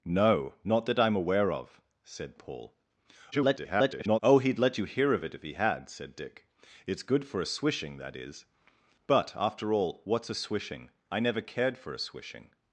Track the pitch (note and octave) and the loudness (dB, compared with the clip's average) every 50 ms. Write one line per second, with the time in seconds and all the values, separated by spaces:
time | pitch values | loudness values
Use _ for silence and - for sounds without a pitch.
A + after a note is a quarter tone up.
0 | _ E2+ F2 F#2 G#2 A2+ G#2 D2+ C2+ C2+ - _ _ F#2+ A2 A#2 A2+ - A#2+ A#2+ | _ 0 4 6 6 6 6 4 0 -6 -10 _ _ 2 2 2 2 2 2 4
1 | A2+ A2 G#2+ G2 F2 E2+ F#2+ G2+ G#2 F#2 D#2+ C2 B1 - - _ _ _ _ _ | 4 4 2 2 2 2 2 2 2 2 0 -4 -6 -12 -20 _ _ _ _ _
2 | _ - - - D#2+ C#2 - - - - C2+ A#1+ A1+ - _ _ _ _ _ _ | _ -18 -12 -12 -12 -12 -12 -18 -14 -12 -12 -12 -12 -16 _ _ _ _ _ _
3 | _ _ - - - - - C#3+ C3+ C3+ C3+ - C#2+ - F2 G#2 C3 C3+ - - | _ _ -20 -20 -18 -4 -2 2 2 2 0 0 -4 -2 2 2 2 2 0 -4
4 | - G2+ A2 A2 G#2+ B2 C#3 C3+ B2 C3+ A#2 G#2+ B2 B2+ B2+ - G2 E2+ - C3 | 0 2 2 4 6 8 8 8 6 4 2 2 2 0 2 -2 -6 -4 0 0
5 | C#3 C#3+ B2 F2 D2+ D2+ C#2+ C#2 - D2+ C#2+ D#2+ G#2 A2+ E2 C2 C#2 - - - | 2 2 2 0 -2 -6 -8 -8 -10 -12 -4 -2 0 0 0 -2 -8 -16 -14 -14
6 | - C#2+ C#2 - C#2+ B1+ _ - _ _ _ _ - - - - _ - F#2+ - | -14 -14 -10 -12 -12 -12 _ -20 _ _ _ _ -20 -20 -20 -14 _ -6 -6 -6
7 | - - B2+ C#3+ C#3 - - G2 E2 - - - C#3+ D3+ C#3+ - E2 C#2+ C#2+ C2+ | -2 0 0 0 0 -2 -4 -4 -4 -4 -4 -2 -2 -2 -2 -2 -8 -10 -10 -12
8 | C2+ C2+ B1+ B1+ B1+ C#2 - - - _ _ _ _ _ _ _ _ _ _ _ | -12 -12 -12 -12 -14 -12 -14 -18 -20 _ _ _ _ _ _ _ _ _ _ _
9 | _ - C#3 A#2+ - - - - G2+ A2 - - A2 G#2+ G#2+ G#2 F#2+ E2 - - | _ 4 4 4 4 0 -4 -2 -2 -2 -2 -2 -2 0 2 2 2 0 -2 -6
10 | _ F#2+ A2 A#2 A2+ - G#2+ - - - G#2+ G2+ - - D2+ B1+ A#1+ - _ _ | _ 0 0 0 0 -4 -8 -8 -4 -4 -4 -4 -4 -6 -12 -14 -14 -20 _ _
11 | _ _ A#2 A2 A#2 A#2+ A2 A2+ A2 - - B2 B2 C3 B2 - - D#2+ C2+ A#1+ | _ _ -4 0 0 0 0 -2 -6 -6 -2 0 0 0 -2 -4 -10 -10 -8 -8
12 | - - - C2 - - - A#1 A1+ - _ _ _ _ | -10 -10 -10 -14 -14 -14 -16 -16 -20 -20 _ _ _ _